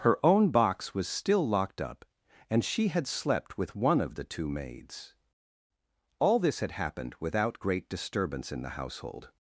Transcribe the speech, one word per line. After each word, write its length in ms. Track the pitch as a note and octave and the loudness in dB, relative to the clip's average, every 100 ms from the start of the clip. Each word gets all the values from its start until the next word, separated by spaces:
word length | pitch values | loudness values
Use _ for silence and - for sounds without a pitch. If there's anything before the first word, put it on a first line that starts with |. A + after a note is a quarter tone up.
Her 160 | A#2+ - | 4 4
own 240 | E3 G3+ G3+ | 6 6 6
box 460 | A#2 G#2+ F#2 - | 6 4 2 -4
was 120 | G2 F#2 | -4 -4
still 400 | - - G3+ C3 | -4 0 2 2
locked 320 | G2+ F#2+ - | 0 0 -4
up, 260 | C2+ - - _ _ - _ | -8 -8 -20 _ _ -20 _
and 160 | A2+ | 0
she 220 | - - A3 | 2 0 0
had 180 | E3 | 0
slept 540 | C3+ - D3+ G2+ - - | -4 -4 0 -2 -2 -6
with 160 | F2+ | -4
one 260 | G2+ B2+ D#3+ | 0 2 2
of 140 | D#2 | 0
the 80 | - | -6
two 260 | C#2+ - D2+ | -8 -4 -4
maids. 640 | C#2+ C2 A#1+ A#1+ - - _ _ _ _ _ _ _ _ _ _ _ | -4 -6 -12 -14 -16 -18 _ _ _ _ _ _ _ _ _ _ _
All 220 | F3+ A#3 | 2 4
this 200 | F3 - | 2 0
had 120 | G2 | -6
happened 420 | - D#2 - B1 - | -4 -6 -4 -8 -6
without 420 | E2 G#2+ A2 - | -2 0 -2 -2
great 300 | F#2+ F#2 - | -2 -2 -4
disturbance 640 | E2+ - G#2+ F2+ C#2 - | -10 -4 -2 -2 -4 -6
in 100 | C2+ | -8
the 80 | C2 | -6
household. 600 | C#2 C2 - - - - _ | -8 -8 -8 -10 -12 -16 _